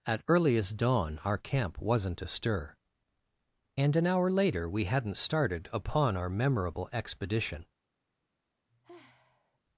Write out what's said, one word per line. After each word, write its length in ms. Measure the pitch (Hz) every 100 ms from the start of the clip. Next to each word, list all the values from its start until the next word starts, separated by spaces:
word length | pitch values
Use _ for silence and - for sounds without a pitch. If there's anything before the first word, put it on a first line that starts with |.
At 180 | - 113 -
earliest 500 | 175 165 117 98 107
dawn 420 | 120 127 78 80
our 140 | 101 101
camp 420 | - 139 98 -
wasn't 420 | 98 117 95 85
astir 540 | 92 - 117 98 73 - _ _ _ _ _ _ _ _ _ -
and 180 | 143
an 100 | 156
hour 240 | 175 185 180
later 400 | 190 196 90 85
we 160 | 101
hadn't 320 | 95 131 110 90
started 520 | - 160 123 87 -
upon 460 | 113 - 151 135 92
our 120 | 90
memorable 600 | 95 135 123 90 87 90
expedition. 760 | 120 - - 92 110 - 76 - _ _ _ _ _ _ _ _ _ _ _ _ 349 277 _ _ _ _ _ _